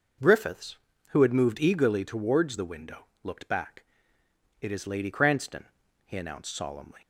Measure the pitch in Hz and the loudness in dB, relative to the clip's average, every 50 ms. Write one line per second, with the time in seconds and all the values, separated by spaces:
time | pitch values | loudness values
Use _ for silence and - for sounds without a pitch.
0 | _ _ _ _ 131 165 214 220 - 82 92 - - - - _ _ _ _ _ | _ _ _ _ 6 6 6 6 2 -8 -10 -10 -16 -18 -18 _ _ _ _ _
1 | _ _ - 151 135 120 120 127 127 120 107 - 156 170 208 160 139 117 104 98 | _ _ 4 6 6 6 6 4 4 4 2 2 2 2 4 4 2 2 2 0
2 | 98 - - 113 104 110 131 160 170 147 117 104 92 82 85 78 80 80 - - | -4 -4 -6 -4 -2 0 2 0 0 2 0 0 0 0 -8 -14 -14 -16 -16 -18
3 | - _ _ _ _ 95 87 - - _ 107 92 80 - _ - _ _ _ _ | -20 _ _ _ _ -10 -10 -10 -6 _ -4 -4 -4 -8 _ -20 _ _ _ _
4 | _ _ _ _ _ _ _ _ _ _ _ _ - 104 101 95 - 98 98 101 | _ _ _ _ _ _ _ _ _ _ _ _ -8 -6 -6 -6 -6 -6 -6 -4
5 | 98 98 - - 143 147 147 127 - - - 71 - _ _ _ _ _ _ _ | -4 -6 0 2 2 2 2 0 -4 -8 -12 -14 -14 _ _ _ _ _ _ _
6 | _ _ - 95 87 80 76 - - - - - - 71 71 71 71 76 - - | _ _ -10 -10 -8 -10 -12 -12 -12 -14 -10 -8 -8 -8 -8 -12 -16 -18 -20 -20
7 | _ | _